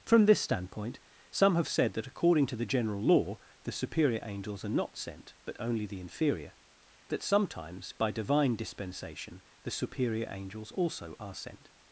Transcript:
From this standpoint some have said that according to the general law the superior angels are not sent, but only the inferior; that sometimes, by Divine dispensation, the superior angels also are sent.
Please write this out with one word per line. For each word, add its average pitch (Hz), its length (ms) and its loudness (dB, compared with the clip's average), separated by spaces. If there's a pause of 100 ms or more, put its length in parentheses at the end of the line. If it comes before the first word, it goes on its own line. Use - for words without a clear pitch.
From 226 200 8
this 208 160 8
standpoint 104 580 -2 (300)
some 196 260 4
have 165 120 2
said 117 260 2
that 110 140 -4
according 156 400 4
to 123 100 -6
the 113 100 -2
general 107 360 0
law 110 360 4 (260)
the 120 80 -4
superior 127 520 0
angels 101 400 -6
are 107 60 -4
not 151 260 -2
sent, - 380 -12 (100)
but - 160 -8
only 113 260 -2
the 95 140 -8
inferior; 90 540 -2 (560)
that - 120 -4
sometimes, 101 720 -2
by 110 160 0
Divine 120 460 0
dispensation, 90 840 -10 (200)
the 120 80 -6
superior 117 600 -2
angels 98 420 -10
also 156 460 -4
are 101 160 -10
sent. - 360 -14 (220)